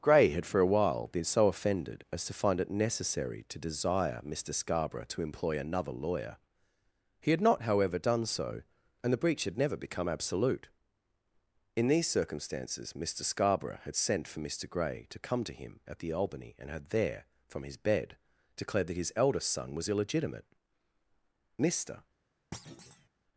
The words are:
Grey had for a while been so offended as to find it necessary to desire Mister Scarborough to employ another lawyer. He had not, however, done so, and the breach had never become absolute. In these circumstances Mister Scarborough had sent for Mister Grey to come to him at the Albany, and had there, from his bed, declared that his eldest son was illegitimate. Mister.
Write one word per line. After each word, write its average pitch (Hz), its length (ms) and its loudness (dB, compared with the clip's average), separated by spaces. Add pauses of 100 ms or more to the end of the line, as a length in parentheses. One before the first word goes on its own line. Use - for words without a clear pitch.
Grey 143 280 10
had 82 180 0
for 101 120 2
a 92 80 8
while 92 440 4
been 85 120 -2
so 107 240 6
offended 90 640 0
as - 140 -6
to - 80 -8
find 95 260 2
it - 120 -2
necessary 65 800 -2
to - 100 -12
desire 82 640 0
Mister - 280 -8
Scarborough 78 580 -2
to - 120 -6
employ 78 380 -2
another 80 320 -4
lawyer. 64 460 -4 (840)
He 151 120 2
had 160 80 2
not, 214 220 4
however, 101 360 2
done 117 260 2
so, 60 380 -4 (400)
and 123 100 2
the 120 40 4
breach 165 260 0
had 98 160 -4
never 131 180 0
become 87 320 -4
absolute. 92 600 0 (1040)
In 117 140 2
these 165 180 4
circumstances 71 880 -4
Mister 73 300 -6
Scarborough 98 580 0
had 71 140 -8
sent 92 320 0
for - 100 -10
Mister 73 300 -6
Grey 67 400 -2
to - 100 -16
come 123 240 -2
to 69 100 -6
him 58 320 -14
at - 140 -12
the 80 140 -4
Albany, 73 460 -4
and 67 120 -12
had 76 160 -8
there, 80 400 0 (220)
from 69 160 -10
his 69 120 -10
bed, 101 400 0 (380)
declared 92 320 0
that 87 160 -2
his - 140 -4
eldest 123 340 2
son 65 240 -4
was 82 140 -4
illegitimate. 104 580 -2 (1120)
Mister. 120 460 0 (1300)